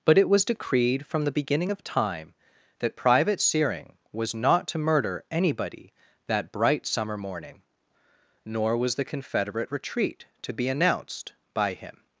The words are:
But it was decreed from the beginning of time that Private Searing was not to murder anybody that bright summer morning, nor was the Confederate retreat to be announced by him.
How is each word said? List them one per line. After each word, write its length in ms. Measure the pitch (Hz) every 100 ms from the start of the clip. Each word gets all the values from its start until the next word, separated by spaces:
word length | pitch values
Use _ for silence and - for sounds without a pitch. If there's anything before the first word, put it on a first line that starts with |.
But 140 | - 156
it 100 | 180
was 180 | 196
decreed 600 | - 226 - 127 120 135
from 200 | 143 156
the 120 | 147 139
beginning 340 | 139 147 180
of 140 | 202
time 500 | - 135 104 82 80 _ _ _ _ _
that 180 | 117 -
Private 420 | 123 127 170 202
Searing 560 | - 156 143 82 - _ _
was 220 | 110 113
not 340 | 113 123 175 185
to 100 | 160
murder 460 | 156 156 107 87 -
anybody 640 | 160 185 120 90 - - _ _ _ -
that 260 | 107 85
bright 340 | 104 117 147 -
summer 300 | - 107 104
morning, 460 | 98 87 76 71 _ _ _ _ _ _ _ _
nor 320 | 110 110 110 117
was 200 | 123 127
the 100 | 131
Confederate 680 | 143 - 107 98 104 117
retreat 540 | 139 - - 214 - - _
to 100 | -
be 160 | 113 127
announced 640 | 135 175 160 - - - _ _
by 180 | - 101
him. 300 | 92 92 - _ _